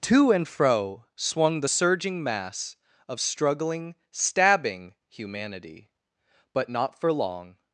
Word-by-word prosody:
To 265 +2 +6
and 175 -7 +2
fro 110 -7 0
swung 160 0 +1
the 140 -2 -1
surging 180 +2 +1
mass 105 -7 -5 0.3
of - - -8
struggling, 160 +3 -2 0.2
stabbing 170 - +2
humanity, 100 -6 -12 0.6
but 130 -2 -2
not 120 +2 -3
for 165 -1 +1
long. 90 - -5
145 Hz, 115 wpm, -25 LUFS, 100-170 Hz, 0.6 s, To